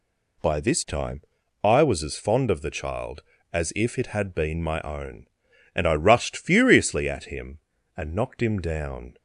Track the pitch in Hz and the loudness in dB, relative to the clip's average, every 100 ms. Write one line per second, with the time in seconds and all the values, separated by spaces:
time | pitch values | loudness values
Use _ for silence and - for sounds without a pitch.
0 | _ _ _ _ 82 76 76 - - 76 | _ _ _ _ -2 0 0 -2 -2 -4
1 | 64 67 _ _ _ _ 104 123 156 85 | -4 -8 _ _ _ _ 4 6 6 2
2 | 76 - - 120 127 80 73 - 69 62 | -2 -6 0 2 2 0 -2 -8 -8 -6
3 | 60 69 _ _ _ 85 82 - 117 - | -8 -12 _ _ _ -4 -2 -2 -2 -2
4 | 120 107 98 85 78 82 80 80 - 73 | -4 -4 -4 -2 -2 -2 -2 -4 -6 -8
5 | 69 55 - _ _ _ _ - 82 78 | -8 -12 -20 _ _ _ _ -2 2 4
6 | 87 120 - - - 196 254 147 - 80 | 6 6 4 -10 2 4 6 6 4 -2
7 | 71 - - 67 64 71 _ _ _ - | -2 -4 -8 -10 -10 -16 _ _ _ -10
8 | 78 87 123 - 117 104 82 80 71 65 | -6 -4 -4 -2 -2 0 -2 -4 -6 -8
9 | 62 _ | -14 _